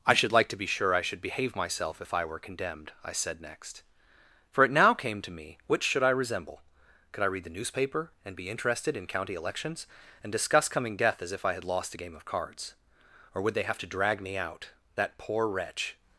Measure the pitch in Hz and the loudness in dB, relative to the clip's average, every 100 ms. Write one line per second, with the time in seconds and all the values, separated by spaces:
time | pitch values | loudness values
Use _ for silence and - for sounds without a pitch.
0 | - 120 117 113 110 98 95 - 98 90 | 6 6 8 6 6 -2 -4 0 4 2
1 | 87 95 95 - 131 104 87 - 80 80 | 0 -6 -6 -2 -2 -2 -4 -2 -4 -6
2 | - 87 82 80 - 92 92 78 76 - | -4 -2 -2 -6 -10 -6 -6 -6 -14 -12
3 | 85 87 87 80 78 78 - - _ _ | -8 -4 -4 -6 -12 -14 -16 -16 _ _
4 | _ - - _ _ - 131 143 202 240 | _ -20 -20 _ _ 4 6 8 6 6
5 | 123 104 - 85 78 - - 160 - 143 | -2 -4 -8 -12 -14 -18 0 2 2 4
6 | 131 131 120 101 76 - - _ - - | 4 4 0 -2 -6 -14 -20 _ -20 -20
7 | _ - 98 95 85 85 - 127 135 151 | _ 0 0 0 -6 -8 -6 -2 -2 -2
8 | 165 _ 101 90 90 117 120 120 - 135 | -6 _ -14 -10 -8 -2 0 0 -2 -4
9 | 90 95 95 87 85 - 156 165 - - | -4 -4 -2 -4 -4 -4 -8 -8 -14 -18
10 | - - 110 107 - 151 - 151 120 98 | -20 -14 -4 -2 6 4 6 -2 -2 2
11 | 117 - 87 95 98 90 90 90 - - | 2 2 -8 -2 -2 -2 -2 -2 -2 -10
12 | 87 80 - 95 80 - - - _ _ | -10 -12 -4 -4 -4 -10 -14 -14 _ _
13 | - - - 95 104 107 98 - 92 95 | -20 -20 -8 -2 0 0 -2 -4 -4 0
14 | 101 104 95 95 82 - - - _ - | 2 2 -2 -4 -4 -8 -16 -18 _ -2
15 | 101 - - 110 110 95 85 - - - | -2 -4 -4 0 0 0 -4 -6 -8 -8
16 | _ | _